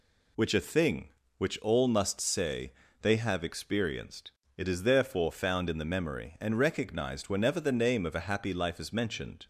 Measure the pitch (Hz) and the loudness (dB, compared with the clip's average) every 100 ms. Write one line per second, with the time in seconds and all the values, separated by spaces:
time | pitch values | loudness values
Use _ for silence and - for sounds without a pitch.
0 | _ _ _ - 110 101 - 151 160 76 | _ _ _ -2 2 2 2 2 2 0
1 | - _ _ _ 95 - 107 117 127 107 | -6 _ _ _ -4 -2 2 4 6 4
2 | 98 - - - 82 64 65 _ _ _ | 2 -2 -4 -2 -2 -2 -8 _ _ _
3 | 104 110 110 95 82 - - 104 87 62 | 2 4 2 -2 -2 -8 -2 0 0 -2
4 | 53 - - _ _ - 92 87 104 135 | -10 -16 -20 _ _ -6 -2 0 4 4
5 | 120 92 80 - 95 92 85 80 78 92 | 4 0 0 0 0 0 0 -2 -2 -2
6 | 82 64 57 - 107 110 147 - - 85 | -2 -6 -10 -6 -2 2 2 0 -6 -6
7 | 69 71 - 98 117 170 151 120 117 120 | -6 -8 -4 0 2 2 -2 2 2 2
8 | 82 85 92 101 101 87 87 - 80 110 | 0 -4 -4 -4 -2 -2 -2 -4 -6 -4
9 | 113 - 60 85 | -4 -6 -10 -10